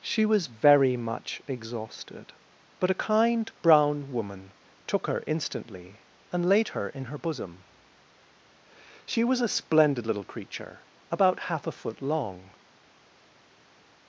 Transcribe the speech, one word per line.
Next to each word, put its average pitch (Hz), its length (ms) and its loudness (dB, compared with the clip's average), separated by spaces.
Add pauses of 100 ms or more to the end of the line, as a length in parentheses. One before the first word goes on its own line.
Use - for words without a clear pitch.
She - 220 0
was 214 220 2
very 135 500 6
much 117 500 -6
exhausted, 113 840 -10 (460)
but 180 100 0
a 185 160 -2
kind 226 440 2 (120)
brown 147 500 4
woman 101 400 -6 (360)
took - 180 -2
her 117 220 -2
instantly, 104 760 -8 (300)
and 175 180 -2
laid 214 200 2
her 101 200 -4
in 135 160 -8
her 139 140 -10
bosom. 98 440 -6 (1400)
She - 180 0
was 240 180 2
a 233 60 0
splendid 147 600 2
little 104 180 -2
creature, 95 560 -12 (320)
about 180 360 2
half 160 180 -4
a 160 60 -4
foot - 280 -8
long. 110 500 -4 (1600)